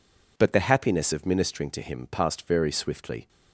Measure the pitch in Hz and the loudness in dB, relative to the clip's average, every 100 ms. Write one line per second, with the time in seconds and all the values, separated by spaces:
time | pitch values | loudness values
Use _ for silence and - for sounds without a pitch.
0 | _ _ _ _ 90 101 92 135 127 87 | _ _ _ _ 4 4 4 2 4 0
1 | 76 76 95 92 92 - 71 - - 64 | 0 -4 0 0 0 -4 -8 -8 -10 -10
2 | 62 - 82 - - 85 78 - - 73 | -8 -2 -2 -2 0 2 2 -2 -8 -8
3 | - 58 - _ _ | -10 -12 -12 _ _